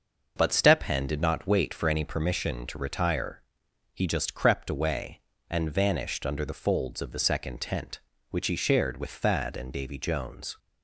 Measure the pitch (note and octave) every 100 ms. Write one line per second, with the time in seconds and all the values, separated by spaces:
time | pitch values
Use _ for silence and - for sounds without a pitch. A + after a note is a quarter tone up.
0 | _ _ _ - E2 - D3 D#3 - C#2+
1 | C2+ D2+ E2 D#2+ - G2+ C#2+ - D#2+ D#2
2 | D2+ D#2+ E2+ - E2 A#1+ A#1+ - C2+ -
3 | F2+ D2 G1+ - _ _ _ _ _ -
4 | F#2 D#2+ - - B2 G#2 - C#2+ D#2 C2
5 | G1+ - _ _ _ E2+ D#2+ D#2 G2+ D#2+
6 | B1 - C#2+ C#2+ C#2+ C#2 - F2+ C2 -
7 | C2+ C#2+ - D2 C#2+ A#1+ - F#2 - -
8 | _ _ _ F2+ - F2 - C#3 C#2 B1+
9 | C2+ - A2 E2+ A#1 - B1+ C2+ C2 C#2
10 | - D2+ A#1+ A#1+ - - _ _